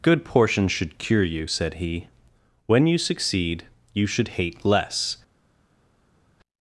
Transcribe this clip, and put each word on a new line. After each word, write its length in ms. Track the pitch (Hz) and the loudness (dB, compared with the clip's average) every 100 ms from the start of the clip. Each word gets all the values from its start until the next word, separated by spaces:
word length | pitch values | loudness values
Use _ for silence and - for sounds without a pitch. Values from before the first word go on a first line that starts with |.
"Good 240 | 160 165 | 4 2
portion 420 | - 131 110 - 95 | 2 2 4 2 0
should 300 | - 85 - | 0 -6 -8
cure 260 | - 110 | 0 2
you," 240 | 90 80 | 2 -4
said 300 | 78 - 82 | -6 -4 -6
he; 320 | 82 87 85 - _ _ _ _ _ - | -4 -6 -6 -10 _ _ _ _ _ 2
"when 180 | 117 | 4
you 120 | 160 170 | 4 2
succeed, 680 | - 175 - 95 85 82 - _ _ | -2 -4 -2 -2 -2 -6 -10 _ _
you 120 | 101 | -2
should 240 | 104 - 110 | -2 0 -2
hate 360 | - 85 - | -2 -6 -2
less." 520 | 101 101 - - - - _ _ _ _ _ _ _ _ _ _ _ _ _ _ | 2 2 0 -6 -6 -8 _ _ _ _ _ _ _ _ _ _ _ _ _ _